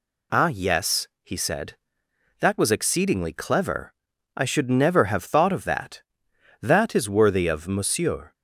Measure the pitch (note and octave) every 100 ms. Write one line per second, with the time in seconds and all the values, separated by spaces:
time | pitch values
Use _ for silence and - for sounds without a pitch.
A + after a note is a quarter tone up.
0 | _ _ _ A#2 E3 G#2 F#2 E2+ - -
1 | - _ _ F2+ - C#2+ - _ _ _
2 | _ _ _ _ F3 G#3 C#3 G#2+ - E3+
3 | G3 G2+ E2 - - C#3+ D3+ D2+ - _
4 | _ _ _ - C3+ - B2 B2+ D3 F3+
5 | G2+ G2+ - D3 F#3 F#3 F2 D2+ - -
6 | _ _ _ _ _ _ G#2 F3+ A3+ G3
7 | G#2 G2+ G#2+ F#2+ F2 D#2 E2+ G2 G2 -
8 | E3 C#2+ C#2 _